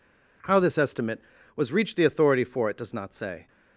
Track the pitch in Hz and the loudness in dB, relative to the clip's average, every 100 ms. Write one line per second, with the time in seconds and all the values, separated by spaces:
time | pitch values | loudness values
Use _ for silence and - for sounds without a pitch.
0 | _ _ _ _ - 196 180 156 143 - | _ _ _ _ 2 2 4 2 0 -2
1 | 113 113 _ _ _ - 127 143 - - | -6 -6 _ _ _ -6 -2 0 -2 2
2 | 160 - 147 131 120 131 110 - 117 113 | 0 4 2 2 0 -2 -4 -4 -10 -10
3 | 98 - 104 85 - _ _ | -12 -10 -10 -10 -16 _ _